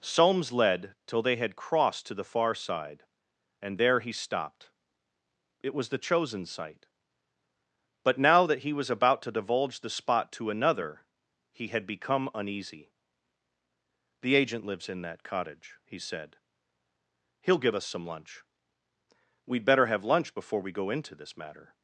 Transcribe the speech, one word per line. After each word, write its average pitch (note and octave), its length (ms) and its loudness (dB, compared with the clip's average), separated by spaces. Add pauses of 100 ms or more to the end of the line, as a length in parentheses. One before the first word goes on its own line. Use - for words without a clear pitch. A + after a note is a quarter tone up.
Soames E3+ 480 4
led G2 440 2 (100)
till A#2 160 0
they B2 140 2
had A2+ 200 -4
crossed - 520 0
to A2+ 80 -6
the G2 80 -6
far A2+ 320 0
side, D2+ 480 -6 (580)
and G2 180 -6
there B2 220 4
he A2+ 140 -8
stopped. - 560 -8 (920)
It C3 140 -6
was C3 140 -4
the C3+ 80 -4
chosen B2+ 480 -2
site; D#2 400 -12 (1200)
but B2+ 120 4
now D#3+ 280 8
that D3 140 0
he C#3+ 120 -6
was C#3+ 180 -4
about B2 340 4
to A#2+ 80 -6
divulge A#2+ 500 -2
the A#2 80 -10
spot - 440 0
to A2 160 -4
another G#2 520 0 (500)
he A#2 160 -12
had G#2 180 -4
become C3 480 -2
uneasy. G2+ 580 -8 (1300)
"The C3 140 2
agent A#2 300 0
lives G2 220 -6
in F#2 140 -8
that E2 220 -10
cottage," E2 640 -8
he A#2+ 140 -14
said; - 380 -10 (1040)
"he'll F3+ 160 2
give B2 180 0
us G2+ 140 -6
some F2 180 -8
lunch, D#2+ 380 -12 (1040)
we'd B2 180 -4
better C3 220 6
have G#2+ 180 0
lunch D3 300 2
before G#2 260 -4
we F#2 140 -6
go G2 180 -2
into - 240 -6
this D2 220 -16
matter." D#2 360 -16 (100)